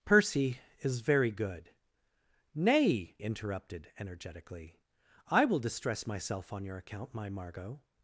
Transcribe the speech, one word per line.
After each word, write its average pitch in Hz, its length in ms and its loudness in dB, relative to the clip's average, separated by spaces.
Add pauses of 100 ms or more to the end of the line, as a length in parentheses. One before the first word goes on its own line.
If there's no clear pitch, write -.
Percy 143 520 4 (220)
is 127 220 -2
very 135 280 4
good..." 98 400 -6 (840)
"Nay!" 175 640 2
interrupted 101 800 -6
energetically, 87 800 -12 (480)
"I 226 180 4
will 208 140 2
distress 117 480 -2
myself 98 460 -6
on 98 100 -8
your 95 140 -8
account, 101 360 -12
my 107 160 -8
Margot. 95 540 -10 (200)